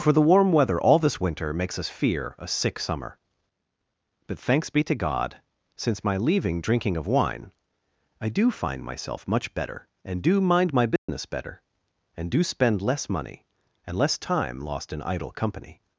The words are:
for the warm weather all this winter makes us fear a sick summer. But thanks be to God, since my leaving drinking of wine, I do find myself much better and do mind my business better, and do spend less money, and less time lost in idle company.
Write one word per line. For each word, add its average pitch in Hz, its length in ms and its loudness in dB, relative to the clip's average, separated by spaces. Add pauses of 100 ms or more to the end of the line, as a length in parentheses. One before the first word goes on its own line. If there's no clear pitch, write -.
for 151 100 4
the 151 160 6
warm 190 240 6
weather 123 300 4
all 131 160 6
this 156 240 0
winter 80 320 -2
makes 90 240 -2
us 85 100 -6
fear 76 540 -2
a 90 80 -10
sick - 320 -4
summer. 67 380 -6 (1080)
But 90 120 -6
thanks 147 300 0
be 151 140 0
to 147 120 0
God, 65 420 -2 (380)
since - 300 -4
my 98 100 2
leaving 107 460 0
drinking 110 340 0
of 80 120 -4
wine, 78 440 0 (720)
I 110 80 -4
do 208 200 2
find 67 320 -4
myself 62 460 -8
much 113 260 -2
better - 360 -6 (160)
and 90 160 -4
do 190 180 2
mind 180 320 2
my 123 140 4
business 139 400 -4
better, - 360 -10 (540)
and 85 160 -4
do 160 120 2
spend 110 380 2
less 127 280 -2
money, 65 360 -6 (400)
and 87 120 -6
less 147 200 0
time 71 440 -4
lost 73 320 -6
in 76 80 -6
idle 85 300 -4
company. - 500 -6 (160)